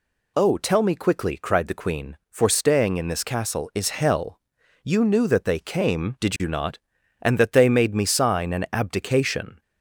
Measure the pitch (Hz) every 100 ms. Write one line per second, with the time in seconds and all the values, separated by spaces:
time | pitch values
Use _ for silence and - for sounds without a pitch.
0 | _ _ _ - 196 104 - 196 208 160
1 | - - 95 71 - 92 80 - 92 78
2 | 69 73 _ - 110 - 147 147 107 90
3 | 82 80 - 120 110 85 - 104 95 -
4 | 151 82 - - _ _ _ _ - 196
5 | 226 208 226 107 - 82 - 170 180 82
6 | 90 131 107 - 87 76 76 - _ _
7 | _ _ - 120 113 135 123 120 113 104
8 | 101 - 127 92 87 90 - 110 107 95
9 | - 131 135 - - - _ _